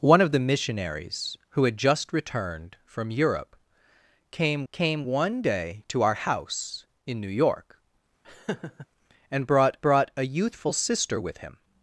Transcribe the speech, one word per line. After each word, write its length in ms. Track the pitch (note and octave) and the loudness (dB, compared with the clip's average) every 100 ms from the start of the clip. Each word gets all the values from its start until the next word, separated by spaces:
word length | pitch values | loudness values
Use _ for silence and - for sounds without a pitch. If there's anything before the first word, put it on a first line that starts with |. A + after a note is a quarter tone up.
One 180 | C#3 F3 | 8 8
of 120 | F3+ | 6
the 80 | C#3 | 2
Missionaries 960 | B2+ C#3 - G#2+ F2 D2+ - - - - _ | 2 0 -2 -4 -4 -6 -8 -10 -12 -14 _
who 160 | - | 0
had 120 | C3 A2 | 0 4
just 340 | C3+ D3+ - | 2 2 0
returned 640 | D#3+ - B2 F#2 D#2+ E2 - | -4 -4 -6 -6 -8 -12 -20
from 260 | _ - A2+ | _ -8 -6
Europe 440 | A2+ D#3 D2+ - _ _ _ _ _ _ _ _ | 0 0 0 -6 _ _ _ _ _ _ _ _
came 340 | - D#3 D3 C3+ | -2 0 0 -6
came 320 | - E3 D#3 | -2 -2 0
one 380 | C3 C3 F3 B3 | -2 0 0 0
day 420 | G3 G2 E2+ G2+ - | 0 -2 -4 -10 -6
to 120 | B2 | 2
our 140 | G#2+ | 2
house 720 | G#2+ - A2 - - - - _ _ | 2 -2 -4 -4 -10 -8 -14 _ _
in 140 | - A#2 | -10 -8
New 80 | G2+ | -4
York, 500 | G2+ D3 - _ - _ _ _ _ - - - G3 D3 - C#3 _ _ _ _ | 2 2 0 _ -20 _ _ _ _ -20 -12 -8 -8 -10 -16 -20 _ _ _ _
and 160 | C#3 C3 | -6 2
brought 320 | C#3 C3+ - | 4 4 2
brought 300 | D3+ C#3 - | 2 4 2
a 120 | - C3 | -2 -4
youthful 460 | C#3+ A3+ - D3 | -2 -4 -2 -4
sister 460 | - - A#3 - D#2 | -2 -2 -2 -2 -4
with 200 | E2+ - | -4 -10
him. 180 | C#2 B1+ _ _ | -16 -16 _ _